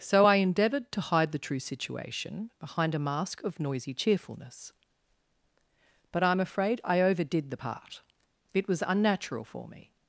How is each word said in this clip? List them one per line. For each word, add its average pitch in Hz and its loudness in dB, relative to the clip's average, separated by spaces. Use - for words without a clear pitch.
So 202 6
I 202 8
endeavoured 202 2
to 196 -2
hide 160 2
the 143 -6
true 135 -4
situation - -8
behind 160 -2
a 147 -2
mask 147 -4
of 180 -6
noisy 139 -4
cheerfulness. - -4
But 170 0
I 180 4
am 185 2
afraid 202 0
I 180 4
overdid 165 2
the 127 -8
part: - -10
it 190 0
was 180 0
unnatural 190 0
for 117 -12
me. 117 -20